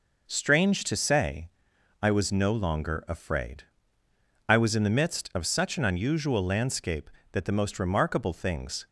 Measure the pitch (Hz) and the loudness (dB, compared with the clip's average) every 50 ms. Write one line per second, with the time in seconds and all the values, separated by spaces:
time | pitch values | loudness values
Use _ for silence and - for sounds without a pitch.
0 | _ _ _ _ _ - - - - - 143 156 185 196 196 - - - 107 - | _ _ _ _ _ -8 -8 -4 2 4 4 6 6 4 2 0 -2 -4 -4 -2
1 | - - 143 147 104 71 69 80 82 - _ _ _ _ _ _ _ _ _ _ | 0 2 2 2 2 -2 -4 -8 -12 -16 _ _ _ _ _ _ _ _ _ _
2 | - 107 104 104 98 - 101 95 98 98 113 113 98 85 78 78 76 78 78 - | 0 2 2 2 2 2 0 2 2 2 0 0 -2 -2 -2 -2 -2 -4 -6 -6
3 | - - 85 - - - 80 69 62 58 - - - _ _ _ _ _ _ _ | -6 -8 -10 -10 -6 -4 -4 -4 -4 -6 -12 -16 -20 _ _ _ _ _ _ _
4 | _ _ _ _ _ _ _ _ _ - 110 117 117 107 107 110 107 101 107 135 | _ _ _ _ _ _ _ _ _ 4 4 4 4 2 2 2 2 4 4 2
5 | 156 170 - - - - - 87 85 - - - 180 - - 180 135 98 90 87 | 2 0 -2 -8 -12 -6 -6 -4 -2 -2 -2 -2 -2 -2 -2 -2 0 0 0 0
6 | 104 135 160 165 143 151 127 104 90 92 95 107 123 135 - - - 95 82 73 | 0 -2 -2 -2 -2 0 0 0 0 0 0 0 0 -2 -4 -4 -4 -4 -4 -4
7 | - - - - _ _ - 101 90 - 98 104 104 101 - - 95 90 95 110 | -6 -12 -20 -20 _ _ -6 -4 -2 0 0 0 0 -2 -2 -2 -2 0 2 2
8 | 156 170 - 160 117 95 82 - - 95 87 67 64 64 - - - _ | 0 2 0 -2 -2 -2 -4 -2 -4 -4 -4 -4 -6 -8 -10 -12 -10 _